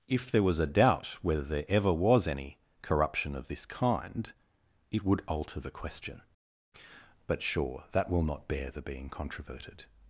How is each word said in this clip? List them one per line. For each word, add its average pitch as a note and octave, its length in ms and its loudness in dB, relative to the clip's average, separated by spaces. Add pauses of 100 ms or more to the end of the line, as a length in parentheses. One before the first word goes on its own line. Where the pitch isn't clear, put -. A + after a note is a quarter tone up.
If B2+ 240 0
there G#2+ 120 6
was F2+ 160 4
a D#2+ 80 4
doubt G2 540 4
whether D#2+ 200 2
there D2 280 -2
ever G2+ 240 4
was F#2+ 340 4
any C#2 300 -6 (240)
Corruption D2+ 540 0
of C2 140 -10
this - 180 -4
kind A2 640 -2 (600)
it G#2+ 120 -2
would F#2+ 240 2
alter D2+ 320 -4
the C#2 120 -8
Question; - 520 -10 (1040)
but D2 160 -2
sure C2+ 500 -2
that F#2 180 0
will F2 140 2
not D2 240 -4
bear C2+ 220 -4
the C#2+ 120 -10
being C2+ 280 -10
controverted. - 760 -12 (240)